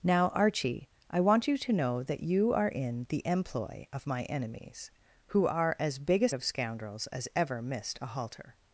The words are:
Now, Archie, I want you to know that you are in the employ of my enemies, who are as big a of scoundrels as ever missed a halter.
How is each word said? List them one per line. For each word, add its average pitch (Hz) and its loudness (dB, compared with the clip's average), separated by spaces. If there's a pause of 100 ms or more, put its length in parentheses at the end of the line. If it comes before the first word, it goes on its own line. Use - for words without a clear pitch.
Now, 175 4
Archie, - 2 (220)
I 175 2
want 208 6
you 285 2
to - 0
know 123 2
that 135 -4
you 190 2
are 208 2
in 120 -4
the 151 -2
employ 175 -4
of - -8
my 127 -4
enemies, - -8 (380)
who 196 4
are 165 2
as 143 -2
big 175 4
a 247 4
of 127 -4
scoundrels 110 -4
as 123 -8
ever 139 0
missed 123 -6
a 127 -6
halter. 120 -8 (180)